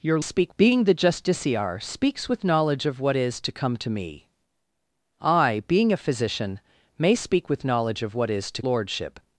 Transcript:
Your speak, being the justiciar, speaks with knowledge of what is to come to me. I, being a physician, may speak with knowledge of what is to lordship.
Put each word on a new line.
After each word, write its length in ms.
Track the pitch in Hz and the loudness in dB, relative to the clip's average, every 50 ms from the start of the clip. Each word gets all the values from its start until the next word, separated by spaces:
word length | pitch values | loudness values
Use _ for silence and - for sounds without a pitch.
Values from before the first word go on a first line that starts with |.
| - | 0
Your 160 | 156 160 156 | 0 0 0
speak, 360 | 147 - - - 180 - _ | -2 -2 0 0 0 0 _
being 280 | - 196 240 247 254 226 | 4 6 6 6 6 4
the 100 | 196 185 | 4 2
justiciar, 880 | - - 175 165 - - 185 180 - - 151 120 107 104 92 87 104 | 4 4 2 2 2 -2 -2 -2 0 0 -2 0 0 -2 -4 -4 -8
speaks 480 | - - - - 262 277 277 - - - | -10 -12 -4 -2 -2 -2 -2 -4 -4 -4
with 160 | 254 - - | -4 -2 0
knowledge 400 | 185 160 156 156 151 143 131 - | 2 2 4 2 2 0 0 -2
of 140 | 151 131 127 | -4 -2 0
what 140 | 131 139 135 | -2 0 0
is 280 | 135 127 123 120 - | 2 0 -2 -4 -6
to 100 | - - | -8 -10
come 240 | - - 147 127 120 | -6 -2 -2 -2 -2
to 140 | 110 - 120 | -2 -4 -4
me. 380 | 110 104 92 82 76 73 _ _ _ _ _ _ _ _ _ _ _ _ _ _ _ _ _ _ _ _ | -4 -4 -6 -8 -12 -14 _ _ _ _ _ _ _ _ _ _ _ _ _ _ _ _ _ _ _ _
I, 440 | - 160 165 175 151 123 110 107 - - | 0 2 4 4 4 2 2 -2 -2 0
being 240 | 165 196 233 226 | 2 2 4 2
a 60 | 196 - | 0 0
physician, 640 | - - 135 110 120 107 - - 110 98 95 98 _ _ _ _ _ _ _ - | 0 -4 -2 0 -2 -4 -2 -4 -6 -6 -6 -10 _ _ _ _ _ _ _ 0
may 160 | 156 185 233 | 2 2 2
speak 360 | - - - 190 175 - - | 0 0 0 0 0 0 0
with 140 | 147 - - | -4 -2 0
knowledge 380 | 135 123 120 117 113 107 - | 0 0 0 0 -2 -4 -4
of 120 | 117 104 101 | -6 -6 -2
what 160 | 120 120 110 | -4 -2 0
is 200 | 107 101 95 - | -2 -4 -4 -6
to 100 | - - | -10 -6
lordship. 580 | - 127 127 117 104 98 - - 80 71 _ - _ _ _ | -2 -2 0 -2 -2 -4 -6 -8 -8 -10 _ -18 _ _ _